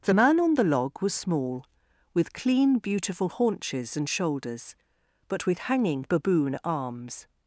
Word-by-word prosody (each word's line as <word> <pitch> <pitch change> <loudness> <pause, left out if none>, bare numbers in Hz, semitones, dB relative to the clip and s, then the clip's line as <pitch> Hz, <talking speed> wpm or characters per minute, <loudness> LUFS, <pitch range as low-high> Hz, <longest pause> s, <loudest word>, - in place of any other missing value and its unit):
The 195 - +4
man 255 - +7
on 335 -2 +4
the 255 - +4
log 140 - 0
was 200 0 +1
small, 135 -7 -3 0.5
with 170 -2 +1
clean 260 +1 +3
beautiful 195 -3 -2
haunches 160 - -2
and 150 -1 -2
shoulders, 140 - -3 0.5
but 195 - -4
with 180 -1 -1
hanging 195 - 0
baboon 165 -6 +1
arms. 125 -7 -6
175 Hz, 145 wpm, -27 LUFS, 135-215 Hz, 0.5 s, man